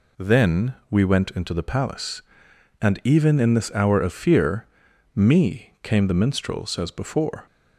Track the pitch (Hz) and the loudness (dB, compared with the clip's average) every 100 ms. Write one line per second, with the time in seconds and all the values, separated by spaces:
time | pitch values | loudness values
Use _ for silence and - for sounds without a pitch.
0 | _ - 95 123 101 82 123 - _ 104 | _ -12 2 4 4 2 -2 -6 _ 0
1 | 95 95 95 98 85 85 - 131 131 - | 4 2 0 -6 -6 -6 -4 -6 -6 -8
2 | - - _ _ _ _ _ _ 107 95 | -14 -14 _ _ _ _ _ _ -2 -2
3 | 120 156 151 147 117 113 - 101 101 101 | 2 2 4 2 2 0 -2 -2 2 2
4 | 90 - - 147 73 101 - _ _ _ | 0 -4 2 2 2 -4 -12 _ _ _
5 | _ - 101 170 123 - - _ - 107 | _ 2 4 4 2 -4 -18 _ -2 0
6 | 98 90 113 - - - - - 85 - | 2 0 0 -4 -8 -10 -8 -8 -8 -10
7 | - 151 156 - - _ _ | -6 -4 -4 -8 -20 _ _